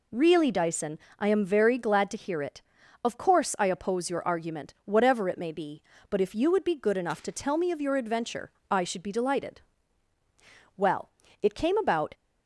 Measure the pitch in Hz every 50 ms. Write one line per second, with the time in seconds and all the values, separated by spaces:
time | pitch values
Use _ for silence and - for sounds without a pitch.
0 | _ _ - 233 302 339 359 349 320 262 196 196 170 165 165 - 165 151 156 -
1 | - - - _ - 208 214 214 208 170 202 208 214 226 254 247 - 220 208 196
2 | 202 196 - 214 - - 180 151 143 - _ - _ _ _ _ _ - - _
3 | - 240 - - - 381 370 330 262 - - - 202 190 180 - - - 185 180
4 | 165 - 175 165 - - 175 170 160 165 160 156 - - _ _ _ - 196 220
5 | 240 262 262 226 196 185 - - 175 165 156 170 156 147 147 156 _ _ - -
6 | _ _ - 190 190 180 - 208 254 330 359 381 - 349 349 262 - 208 196 190
7 | 175 165 147 - - 196 180 - - 277 294 320 349 349 349 294 285 277 277 269
8 | 240 214 226 226 240 - - - - - _ _ _ _ 202 190 175 - - 190
9 | - 208 196 233 247 269 277 233 - - - - _ _ _ _ _ _ _ _
10 | _ _ _ _ _ _ _ _ _ - - - _ _ _ - 196 190 160 -
11 | - _ _ _ _ _ _ _ - 208 - - - 330 381 440 392 240 180 156
12 | 151 - - _ _ _ _ _ _